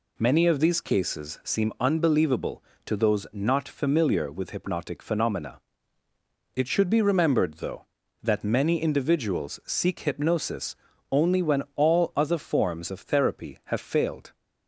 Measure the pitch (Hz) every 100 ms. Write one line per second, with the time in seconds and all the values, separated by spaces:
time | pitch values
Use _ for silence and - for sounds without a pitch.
0 | _ _ 117 156 170 143 160 170 - 104
1 | 90 80 76 - - - 107 - 127 160
2 | 165 151 156 113 78 64 _ _ - 107
3 | 110 104 - 104 104 139 - - 139 151
4 | 160 95 73 82 92 98 - 87 - 87
5 | - 107 113 95 71 - _ _ _ _
6 | _ _ _ _ _ - 127 - 180 226
7 | 202 190 165 117 90 - 76 60 _ _
8 | _ _ 113 104 104 120 156 170 160 143
9 | 131 165 110 85 71 - - - 180 -
10 | - 135 151 170 - 69 - - _ _
11 | _ 139 170 185 165 139 - - 151 170
12 | 175 - 147 165 - 143 95 82 85 92
13 | - 147 127 - 78 67 - 113 - 156
14 | 110 78 - _ _ _